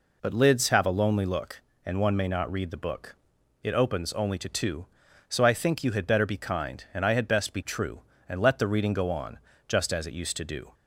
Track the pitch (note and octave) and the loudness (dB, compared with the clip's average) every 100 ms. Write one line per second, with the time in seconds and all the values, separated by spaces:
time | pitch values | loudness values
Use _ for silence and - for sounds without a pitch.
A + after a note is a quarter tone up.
0 | _ _ G#2+ G2+ C#3 B2+ - A2 F#2+ F#2 | _ _ -4 4 6 6 4 4 4 2
1 | G#2 G#2 F#2 F2+ - - _ _ - F#2 | 4 2 2 -2 -6 -18 _ _ -6 0
2 | G#2 G2+ F#2 F2+ F2 F#2+ F#2 D#2+ F2 - | 2 2 0 -2 -2 -4 -4 -6 -6 -6
3 | - - _ _ _ _ A2 G2 B2+ F#2+ | -12 -20 _ _ _ _ -2 0 2 0
4 | E2 - G#2 F#2 - - G#2+ D#2+ F#2 _ | -4 -2 -2 -2 -6 -4 -4 -4 -12 _
5 | _ - _ - A#2+ A2+ E3+ D3+ C3 G#2 | _ -20 _ 4 4 4 -2 0 -2 -2
6 | F2+ G#2+ G#2 G2+ - F2 C#2 B1+ - F#2 | 2 2 2 -2 -4 -4 -4 -10 -12 -2
7 | G2 A#2 A2 G#2+ - G2 - - E2+ A1+ | 0 0 0 0 0 -8 -8 -6 -6 -6
8 | _ _ - F#2 A#2+ C3 G#2 G#2 G#2 G2 | _ _ -10 2 2 2 0 2 0 0
9 | F2+ E2 A#1+ - _ _ - G#2 - F2 | -2 -4 -8 -14 _ _ -2 0 0 -4
10 | D#2+ D#2+ E2 - D#2 C#2+ - _ | -6 -8 -8 -8 -6 -8 -10 _